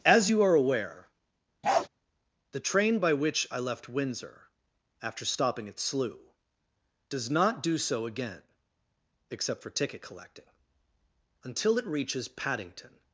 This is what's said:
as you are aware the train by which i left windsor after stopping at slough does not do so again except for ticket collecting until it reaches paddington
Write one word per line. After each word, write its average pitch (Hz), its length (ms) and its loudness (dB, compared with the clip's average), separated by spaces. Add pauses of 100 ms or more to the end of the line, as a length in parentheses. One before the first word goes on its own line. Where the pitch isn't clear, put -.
as 196 260 8
you 220 120 6
are 190 140 6
aware 110 520 2 (1500)
the 135 80 -6
train 214 380 2
by 170 140 2
which 147 380 0
i 127 80 -6
left 123 300 -6
windsor 123 540 -6 (580)
after 113 240 -8
stopping 120 420 -2
at 95 120 -14
slough - 520 -4 (800)
does 120 180 -6
not 165 360 2
do 165 140 0
so 117 280 -2
again 110 360 -8 (920)
except - 320 -6
for 110 100 -12
ticket - 300 -4
collecting - 440 -18 (1000)
until 214 340 0
it 240 80 -4
reaches 135 400 -4
paddington 113 680 -8 (180)